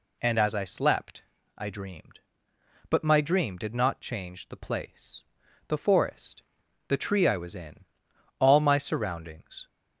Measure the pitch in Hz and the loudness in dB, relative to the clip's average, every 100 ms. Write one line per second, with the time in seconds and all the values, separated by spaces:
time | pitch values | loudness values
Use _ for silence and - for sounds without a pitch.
0 | _ _ 123 110 107 104 98 - 143 117 | _ _ -2 2 2 0 -4 0 2 2
1 | - - _ _ _ - 104 98 98 85 | -4 -20 _ _ _ -10 -8 -6 -10 -12
2 | - - _ _ _ _ _ _ - 165 | -16 -20 _ _ _ _ _ _ -2 0
3 | 156 151 147 185 120 90 107 117 127 - | 4 2 4 0 0 -4 -6 0 0 0
4 | - 110 90 90 - - - 110 - - | -8 -8 -8 -12 -14 -14 -6 -6 -6 -12
5 | - - _ _ _ _ _ 151 - 190 | -14 -14 _ _ _ _ _ -2 4 4
6 | 107 - - - _ _ _ _ _ 139 | 2 -4 -18 -18 _ _ _ _ _ -2
7 | - 208 156 98 87 95 78 - - _ | 0 2 2 0 -4 -8 -10 -16 -20 _
8 | _ _ _ _ 135 147 151 143 - 147 | _ _ _ _ 6 6 6 2 0 -2
9 | 101 85 80 80 - - - _ _ _ | -2 -4 -10 -16 -16 -18 -18 _ _ _